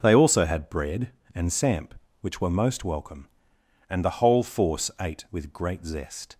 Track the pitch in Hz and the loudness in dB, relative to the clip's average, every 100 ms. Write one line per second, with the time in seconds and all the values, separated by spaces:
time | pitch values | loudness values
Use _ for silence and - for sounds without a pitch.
0 | 110 113 160 - 80 82 73 82 73 92 | 8 8 8 4 2 0 -4 -4 -4 -4
1 | 127 _ _ 85 87 - 139 85 - - | -6 _ _ -4 -2 0 0 0 -6 -20
2 | _ _ - - 90 90 123 - 92 76 | _ _ -8 -4 -2 0 0 -2 -6 -6
3 | - 73 69 _ _ _ _ _ _ 95 | -8 -18 -18 _ _ _ _ _ _ -2
4 | 87 - 120 123 113 - 87 73 - - | -2 2 4 4 0 0 0 0 -6 -6
5 | 90 78 - 87 73 - 87 90 82 78 | -8 -8 -10 -10 -10 -6 -6 -6 -8 -10
6 | 67 - - | -10 -16 -16